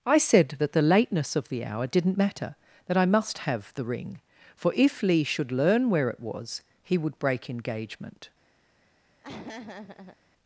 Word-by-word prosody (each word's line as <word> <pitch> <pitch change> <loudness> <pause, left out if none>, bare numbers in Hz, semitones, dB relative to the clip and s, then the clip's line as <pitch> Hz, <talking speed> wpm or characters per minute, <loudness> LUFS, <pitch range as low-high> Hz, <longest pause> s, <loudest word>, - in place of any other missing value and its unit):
I 285 +5 +6
said 185 - +5
that 150 0 -1
the 160 - +4
lateness 175 - +3
of 155 - -3
the 120 -3 -5
hour 115 +2 -5
didn't 180 +7 +1
matter, 200 -6 -2 0.3
that 180 - -2
I 185 0 +5
must 215 +3 +1
have 105 -4 -5
the 135 - -5
ring, 120 0 -8 0.4
for 175 - 0
if 275 -2 +3
Lee 165 -6 +3
should 135 -1 -3
learn 200 - +3
where 145 - +1
it 110 - -11
was 110 0 -9 0.2
he 180 -1 0
would 155 -4 -5
break 135 -1 -2
engagement. 115 -3 -10
155 Hz, 160 wpm, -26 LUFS, 125-190 Hz, 0.4 s, I